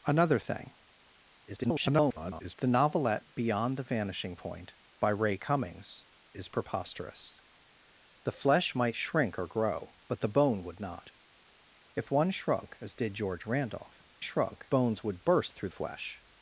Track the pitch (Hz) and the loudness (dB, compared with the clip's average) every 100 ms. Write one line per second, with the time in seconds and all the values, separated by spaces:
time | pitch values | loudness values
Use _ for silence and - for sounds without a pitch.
0 | - 151 170 120 - - - - - - | 2 4 4 2 0 -6 -8 -18 -20 -20
1 | - - - - - 101 120 151 - 147 | -20 -20 -20 -20 -14 -2 0 2 4 4
2 | 147 - 82 90 - - 127 123 151 160 | 4 0 -8 -8 -10 -2 2 4 4 4
3 | 127 107 - - 113 104 120 135 131 117 | 2 0 -4 -4 0 0 0 -4 -2 -2
4 | 104 92 95 87 92 85 92 - - - | -2 -4 -6 -8 -10 -10 -14 -20 -20 0
5 | 107 101 107 98 - 143 95 82 - - | 2 4 0 0 0 0 0 -8 -8 -8
6 | - - - 98 - - - 95 90 - | -12 -20 -18 -10 -4 -4 -2 -6 -6 -8
7 | - - - - - - - - - - | -10 -8 -8 -10 -20 -20 -20 -20 -20 -20
8 | - - - - 139 156 - 131 120 - | -20 -6 -6 0 4 4 4 0 0 0
9 | - 165 113 - 85 113 110 80 - - | 0 2 2 0 -2 0 0 0 -6 -18
10 | - 120 107 135 143 104 87 87 98 85 | -6 -2 2 4 4 2 -4 -10 -10 -10
11 | - - - - - - - - - - | -16 -20 -20 -20 -20 -20 -20 -20 -8 -8
12 | - 143 175 190 - 120 - - 110 - | 0 2 2 0 0 0 -2 -10 -8 -2
13 | 113 101 101 90 107 127 123 98 - - | -4 -2 -4 -4 -2 -2 -2 -6 -12 -20
14 | - - - - 117 - - 135 123 107 | -20 -12 -4 -2 -2 -4 0 2 2 0
15 | 107 90 - 175 - - 95 - 78 - | -4 -2 2 2 2 -4 -8 -4 -8 -6
16 | - - - - | -12 -12 -20 -20